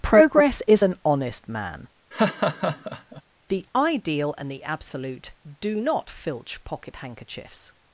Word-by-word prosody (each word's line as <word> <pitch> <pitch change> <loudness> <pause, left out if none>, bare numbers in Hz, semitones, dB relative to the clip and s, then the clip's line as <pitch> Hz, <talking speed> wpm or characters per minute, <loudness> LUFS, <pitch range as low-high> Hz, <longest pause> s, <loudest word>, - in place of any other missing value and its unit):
Progress 295 -3 +7
is 215 -1 +8
an 190 -2 +4
honest 140 -7 0
man; 100 -10 -9 1.6
the 190 -2 -3
ideal 175 - 0
and 140 -1 -10
the 135 - -12
absolute 135 -4 -6 0.3
do 210 +1 -3
not 315 - -2
filch - - -9
pocket - - -12
handkerchiefs. - - -13
155 Hz, 115 wpm, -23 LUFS, 135-215 Hz, 1.6 s, is